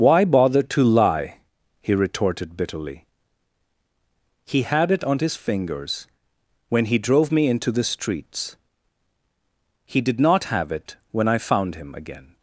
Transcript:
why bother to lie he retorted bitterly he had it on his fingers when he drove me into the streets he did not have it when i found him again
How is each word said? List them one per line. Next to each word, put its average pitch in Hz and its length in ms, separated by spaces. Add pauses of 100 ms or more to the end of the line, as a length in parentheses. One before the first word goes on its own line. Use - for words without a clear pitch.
why 160 240
bother 131 380
to 139 200
lie 104 580 (420)
he 104 120
retorted 92 640
bitterly 78 480 (1400)
he 135 180
had 165 300
it 190 100
on 139 160
his 156 160
fingers 85 720 (640)
when 117 160
he 113 120
drove 135 360
me 156 160
into 120 240
the 120 100
streets - 720 (1300)
he - 140
did 120 220
not 170 240 (100)
have 80 160
it - 240 (160)
when 110 160
i 113 100
found 98 380
him 71 200
again 69 480